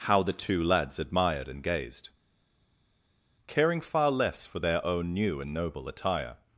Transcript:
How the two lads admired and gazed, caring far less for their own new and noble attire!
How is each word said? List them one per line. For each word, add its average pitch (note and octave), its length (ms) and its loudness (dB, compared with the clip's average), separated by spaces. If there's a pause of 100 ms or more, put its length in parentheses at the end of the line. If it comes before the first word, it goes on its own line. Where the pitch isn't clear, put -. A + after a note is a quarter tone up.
How G2+ 180 6
the F2+ 100 0
two F2+ 300 0
lads E2 340 2
admired D#2+ 500 0
and C#2 140 -10
gazed, D2 480 -4 (1400)
caring D#3+ 340 2
far D3 300 2
less B2+ 380 0
for - 120 -8
their E2+ 260 2
own F2 280 0
new F#2 280 0
and C#2+ 120 -6
noble D#2 360 -4
attire! C#2+ 480 -4 (200)